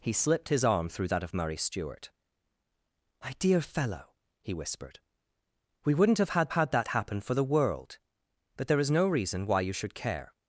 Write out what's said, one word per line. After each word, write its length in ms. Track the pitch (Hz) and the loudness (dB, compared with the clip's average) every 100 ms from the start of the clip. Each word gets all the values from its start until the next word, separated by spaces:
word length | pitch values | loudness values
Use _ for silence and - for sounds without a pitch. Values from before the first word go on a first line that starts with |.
He 100 | - | -2
slipped 380 | 107 151 160 - | -2 0 0 0
his 160 | 143 | 0
arm 240 | 120 95 82 | 2 2 0
through 180 | - 92 | -4 -2
that 140 | 90 | -2
of 100 | 87 | -2
Murray 220 | 90 80 | -4 -4
Stuart." 540 | 78 - 98 76 - - _ _ _ _ _ _ _ _ _ _ _ | -4 -6 -4 -6 -10 -18 _ _ _ _ _ _ _ _ _ _ _
My 120 | - - | -12 -2
dear 220 | 185 180 | 2 2
fellow," 540 | 147 - 127 78 - _ _ _ | 2 -4 -4 -4 -12 _ _ _
he 120 | - | -8
whispered," 460 | 85 73 - 65 - _ _ _ _ _ _ _ _ | -6 -6 -8 -12 -16 _ _ _ _ _ _ _ _
we 80 | 147 | 0
wouldn't 240 | 147 214 220 | 4 4 4
have 140 | 196 | 2
had 200 | 175 156 | 2 0
had 200 | 170 151 | 0 2
that 180 | 123 113 | 0 0
happen 300 | 117 104 101 | -2 -2 -6
for 140 | - | 0
the 100 | 127 | 0
world, 540 | 135 151 127 71 65 - _ _ _ _ _ - | 2 2 2 0 -8 -20 _ _ _ _ _ -10
but 120 | 127 | 0
there 120 | 147 | 2
is 100 | 139 | 4
no 180 | 156 190 | 2 4
reason 380 | 156 92 92 98 | 2 0 -4 2
why 160 | 98 | 2
you 100 | 95 | 2
should 220 | 95 101 | -4 -6
care. 400 | - 120 80 65 _ | -6 -4 -4 -8 _